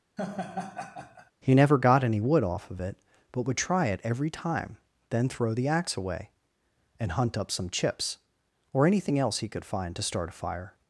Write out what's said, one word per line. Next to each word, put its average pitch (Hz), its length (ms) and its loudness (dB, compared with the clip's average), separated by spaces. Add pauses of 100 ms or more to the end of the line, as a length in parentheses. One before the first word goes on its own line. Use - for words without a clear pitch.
(1400)
He 131 120 6
never 143 220 8
got 127 280 6
any 107 160 2
wood 131 240 2
off 87 260 -4
of 92 100 -10
it, 92 180 -6 (340)
but 123 160 -4
would 127 100 -2
try 180 300 0
it 95 160 0
every 123 260 -2
time, 156 480 -6 (320)
then 117 180 2
throw 113 280 -2
the 123 120 0
axe 160 300 0
away, 92 320 -6 (720)
and 95 140 -4
hunt 120 220 0
up 101 160 -4
some 92 200 -6
chips, - 480 -4 (540)
or 135 120 4
anything 175 320 2
else 127 220 0
he 110 100 -4
could - 160 -8
find 92 300 -4
to 104 80 -6
start 90 260 -4
a - 40 -14
fire. 90 420 -8 (140)